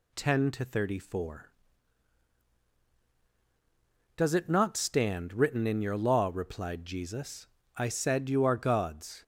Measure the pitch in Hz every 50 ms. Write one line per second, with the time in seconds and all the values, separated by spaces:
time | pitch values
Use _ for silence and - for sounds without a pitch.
0 | _ _ _ - - 147 139 135 139 139 127 - 127 127 - 110 104 98 98 92
1 | - - - 95 85 80 78 - - _ _ _ _ _ _ _ _ _ _ _
2 | _ _ _ _ _ _ _ _ _ _ _ _ _ _ _ _ _ _ _ _
3 | _ _ _ _ _ _ _ _ _ _ _ _ _ _ _ _ _ _ _ _
4 | _ _ _ - 165 151 156 180 170 - 165 190 220 190 - - - - - 143
5 | 117 104 95 87 87 90 95 110 143 147 127 117 113 110 107 107 104 101 101 104
6 | 107 120 131 123 101 92 87 92 90 - - - 95 87 87 85 85 87 92 90
7 | 90 85 104 131 139 - - - - _ _ _ _ _ _ - 120 117 - -
8 | - 151 131 135 135 131 135 135 135 131 127 113 - 131 120 110 92 82 76 76
9 | - - - - -